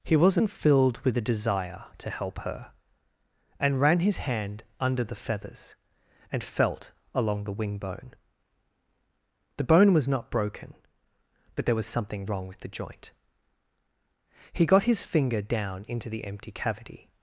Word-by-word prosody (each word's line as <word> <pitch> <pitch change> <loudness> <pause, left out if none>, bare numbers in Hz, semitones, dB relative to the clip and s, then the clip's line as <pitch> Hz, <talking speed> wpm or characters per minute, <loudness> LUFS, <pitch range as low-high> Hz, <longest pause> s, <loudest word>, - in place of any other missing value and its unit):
He 160 - +3
wasn't 190 +6 +5
filled 135 - +4
with 130 -2 0
a 120 - +1
desire 105 -5 -1
to - - -6
help - - -5
her, - - -8 0.9
and 140 -2 +2
ran 155 +5 +6
his 195 +2 +2
hand 110 -4 -4 0.2
under 130 -1 +1
the 120 +1 -7
feathers, 105 -2 -6 0.6
and - - -2
felt - - -1 0.2
along 105 -1 0
the 100 - -5
wing 105 -1 -4
bone. 95 -2 -9 1.4
The - - -1
bone 185 +8 +8
was 155 -6 +4
not 135 -4 -1
broken, 105 -3 -3 0.8
but - - -3
there 120 - +3
was 110 -1 +1
something 105 -3 -2
wrong 95 -2 -4
with 95 - -15
the - - -10
joint. - - -10 1.4
He 170 - +4
got 195 +4 +6
his 235 -5 +3
finger 130 -9 +1
down 100 -2 -4
into 120 -1 -5
the 110 -1 -6
empty 100 0 -10
cavity. - - -6
115 Hz, 155 wpm, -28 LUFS, 105-140 Hz, 1.4 s, bone